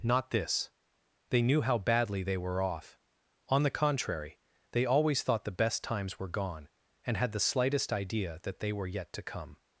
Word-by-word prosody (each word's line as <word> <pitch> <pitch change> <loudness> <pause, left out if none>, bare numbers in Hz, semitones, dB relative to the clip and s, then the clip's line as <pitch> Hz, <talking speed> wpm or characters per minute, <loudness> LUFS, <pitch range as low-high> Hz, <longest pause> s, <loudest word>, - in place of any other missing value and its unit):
Not 125 +2 +2
this - - +1 0.6
they 125 - +5
knew 135 +6 +4
how 130 -3 +3
badly 110 -2 +2
they 95 0 -1
were 90 +1 -2
off. 90 -4 -4 0.5
On 135 +2 +4
the 145 - +4
contrary, 105 - -1 0.3
they 120 +1 +2
always 145 +2 +4
thought 110 - +1
the 105 - -3
best 115 +4 +1
times 100 -5 -4
were 95 - -5
gone, 90 -6 -4 0.4
and - - 0
had 125 -3 +1
the 105 - -3
slightest 135 +5 +3
idea 95 -4 -2
that 95 - -6
they 105 0 -1
were 100 -2 -4
yet 90 -2 -6
to - - -6
come. - - -9
105 Hz, 190 wpm, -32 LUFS, 95-125 Hz, 0.6 s, they